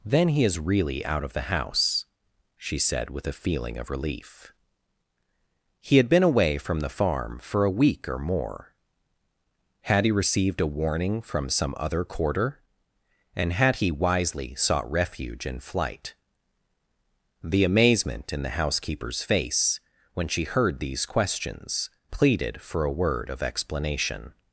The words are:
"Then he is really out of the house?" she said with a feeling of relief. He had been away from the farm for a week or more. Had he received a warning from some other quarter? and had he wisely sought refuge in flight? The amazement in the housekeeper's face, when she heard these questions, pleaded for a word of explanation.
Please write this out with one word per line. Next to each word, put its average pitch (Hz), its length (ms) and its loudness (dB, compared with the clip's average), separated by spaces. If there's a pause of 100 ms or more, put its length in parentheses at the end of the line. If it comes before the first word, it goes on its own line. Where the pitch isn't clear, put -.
"Then 151 260 4
he 147 140 4
is 80 240 2
really 82 380 2
out 76 180 0
of 69 100 -6
the - 160 -4
house?" - 560 0 (520)
she - 220 -6
said 60 300 -2
with 69 180 -8
a 82 120 -6
feeling 60 380 -2
of 60 140 -8
relief. - 640 -6 (1300)
He - 160 4
had 120 120 6
been 175 140 6
away 104 340 4
from 80 240 -2
the 76 140 -4
farm 64 440 0
for - 240 0
a 98 140 2
week 131 300 2
or 65 120 -4
more. 67 540 -4 (1120)
Had 101 220 2
he 113 60 6
received 98 500 2
a 85 60 4
warning 80 540 0
from 69 280 -4
some - 280 -2
other 82 260 -2
quarter? 87 560 -2 (760)
and 87 180 0
had 131 240 2
he 98 120 2
wisely 80 680 0
sought 67 360 0
refuge 71 540 -4
in 64 140 -6
flight? - 560 -6 (1300)
The 95 220 2
amazement 101 680 4
in 73 100 -4
the 65 140 -4
housekeeper's 73 640 -4
face, - 580 -2 (360)
when 85 120 -2
she 82 160 -2
heard 87 360 0
these 65 260 -4
questions, - 840 -4 (200)
pleaded 101 500 2
for - 240 -4
a 71 160 -2
word 69 300 0
of 65 140 -6
explanation. 67 920 -4 (200)